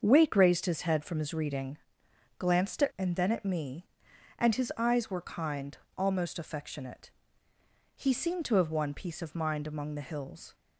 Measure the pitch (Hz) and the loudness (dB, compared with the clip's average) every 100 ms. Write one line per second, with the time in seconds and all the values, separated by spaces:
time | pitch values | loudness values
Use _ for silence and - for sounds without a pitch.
0 | 202 285 320 196 185 175 - 165 170 156 | 8 6 8 6 6 6 0 -2 0 0
1 | - 156 147 160 151 139 135 143 _ _ | 0 -4 -2 -2 -2 -2 -6 -10 _ _
2 | _ _ _ _ 180 175 196 - 285 - | _ _ _ _ 2 2 2 0 0 0
3 | 185 175 185 226 196 180 143 143 - _ | -2 0 0 0 -2 -2 -4 -8 -14 _
4 | _ - - - 233 226 247 - 233 240 | _ -20 -20 0 0 2 -2 -2 2 2
5 | 220 180 - - 156 143 139 - _ - | 0 -8 -6 -6 -4 -4 -6 -12 _ -2
6 | 196 190 175 - 156 147 - - 131 - | 0 0 -2 -6 -6 -8 -8 -10 -10 -12
7 | - _ _ _ _ _ _ _ _ _ | -20 _ _ _ _ _ _ _ _ _
8 | 269 247 330 359 - 208 156 156 147 143 | -2 0 -2 -2 2 2 4 0 -2 -4
9 | 175 - 160 170 156 151 147 151 147 147 | -8 -6 -6 -2 -2 -2 -4 -6 -6 -6
10 | 139 151 135 - - _ _ | -6 -8 -8 -12 -18 _ _